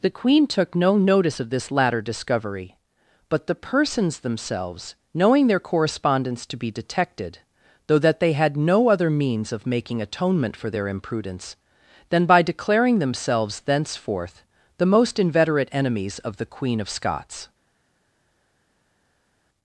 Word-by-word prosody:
The 190 - +2
queen 285 +8 +4
took 190 -8 -1
no 180 +3 +3
notice 195 -6 +3
of 125 -4 -7
this 130 -2 -4
latter 125 -4 +2
discovery; 105 -4 -5 0.5
but 155 -2 -2
the 175 - -1
persons 245 - -1
themselves, 100 -7 -7 0.2
knowing 245 - +5
their 200 -5 +3
correspondence 135 -7 -1
to 135 - -10
be 115 -2 -6
detected, - - -5 0.5
though 155 - +5
that 160 0 +3
they 170 -2 +3
had 150 -1 +1
no 195 +10 +4
other 180 -5 +3
means 130 -8 -1
of 115 -3 -8
making 120 -2 -3
atonement 180 - -2
for 115 - -7
their 105 -2 -4
imprudence, 95 -1 -8 0.5
than 170 0 +3
by 180 -1 +8
declaring 215 +7 +2
themselves 115 - -2
thenceforth 110 - -4 0.3
the 175 - +1
most 220 +4 +4
inveterate 160 -6 +2
enemies 120 -8 -3
of 115 -4 -9
the 115 - -6
queen 125 -4 -4
of 100 - -6
Scots. - - -6
140 Hz, 140 wpm, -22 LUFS, 115-180 Hz, 0.5 s, by